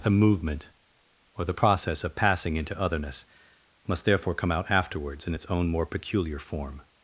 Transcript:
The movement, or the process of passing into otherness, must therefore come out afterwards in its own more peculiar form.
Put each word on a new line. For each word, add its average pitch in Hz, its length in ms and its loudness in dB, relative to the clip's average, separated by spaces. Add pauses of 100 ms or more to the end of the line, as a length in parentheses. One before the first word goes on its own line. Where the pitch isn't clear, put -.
The 110 60 2
movement, 98 600 4 (640)
or 95 80 -6
the 87 100 -2
process 92 540 2
of 90 100 -6
passing 90 420 2
into 80 220 -4
otherness, 80 460 -4 (600)
must 90 180 -2
therefore 95 300 2
come 90 180 0
out 82 180 -2
afterwards 76 560 0
in 87 80 -2
its 80 140 -6
own 87 220 0
more 82 180 0
peculiar 82 520 -4
form. 71 440 -8 (200)